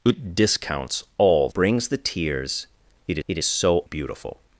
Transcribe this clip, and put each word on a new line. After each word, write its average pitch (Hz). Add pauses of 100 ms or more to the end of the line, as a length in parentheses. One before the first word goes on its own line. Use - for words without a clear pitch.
It 117
discounts 78 (160)
all 78
brings 107
the 135
tears, 73 (400)
it 82
it 80
is 78
so 87
beautiful. - (180)